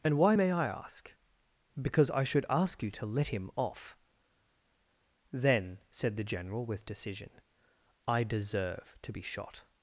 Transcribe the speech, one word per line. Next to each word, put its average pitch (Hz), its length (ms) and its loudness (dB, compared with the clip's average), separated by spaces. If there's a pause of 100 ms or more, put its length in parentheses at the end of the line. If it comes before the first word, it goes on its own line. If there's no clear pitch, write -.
"And 147 140 4
why, 196 180 6
may 190 180 6
I 170 160 0
ask?" - 460 -8 (680)
"Because 135 320 4
I 135 120 0
should 139 260 2
ask 180 340 0
you 104 80 -4
to - 140 -8
let 120 240 -2
him 95 260 -4
off." - 420 -6 (1300)
"Then," 117 600 2
said 110 260 -2
the 110 60 -2
General 104 420 -4
with 110 200 -6
decision, 101 440 -8 (760)
"I 120 160 2
deserve 104 760 -4
to - 120 -10
be 98 80 -8
shot. - 420 -10 (200)